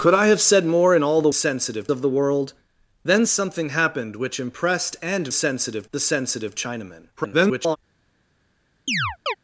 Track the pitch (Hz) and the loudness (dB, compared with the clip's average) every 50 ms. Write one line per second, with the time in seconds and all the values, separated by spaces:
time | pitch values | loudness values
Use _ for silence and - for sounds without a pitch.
0 | - 170 180 196 208 214 214 214 - - 202 196 175 160 165 170 175 180 180 165 | 6 6 4 6 6 4 4 4 6 6 6 4 4 4 2 4 4 6 4 4
1 | 147 147 156 160 151 151 139 - - 151 131 123 - - 113 110 98 - 143 127 | 4 4 2 4 4 2 2 2 -2 -2 -2 -2 -4 -6 -6 -6 -4 -4 -4 0
2 | 131 139 127 139 143 139 143 143 139 135 - _ _ _ _ _ _ _ _ _ | 0 0 0 0 0 0 0 0 -2 -4 -10 _ _ _ _ _ _ _ _ _
3 | _ 151 185 220 233 214 - - 196 190 - 170 160 147 135 160 165 156 - 143 | _ 0 2 2 4 2 2 0 -2 -4 -4 -6 -6 -4 0 0 0 0 -2 -4
4 | 117 110 104 107 127 127 - - 127 123 - - - 175 180 170 - - - - | -8 -8 -8 -8 -6 -6 -6 -6 -6 -8 -6 -4 -2 -2 0 -2 -4 -6 -8 -8
5 | - 170 196 196 160 131 - - - 147 131 120 - 123 110 107 101 _ - 143 | -6 -4 -4 -4 -4 -2 -2 -2 0 -2 -2 -2 -4 -4 -6 -8 -10 _ -6 -4
6 | - - 156 139 131 - - 120 110 104 - - - 123 120 113 104 92 85 82 | -2 0 0 -2 -2 -4 -4 -6 -6 -8 -8 -8 -8 -8 -8 -10 -12 -14 -16 -20
7 | 82 _ _ - 120 107 98 160 185 202 131 123 - 165 156 _ _ _ _ _ | -20 _ _ -8 -8 -2 2 2 2 2 2 0 -2 -4 -4 _ _ _ _ _
8 | _ _ _ _ _ _ _ _ _ _ _ _ _ _ _ _ _ - 1077 - | _ _ _ _ _ _ _ _ _ _ _ _ _ _ _ _ _ -6 -6 -4
9 | 1077 988 880 _ _ 554 427 _ | -4 -6 -8 _ _ -10 -8 _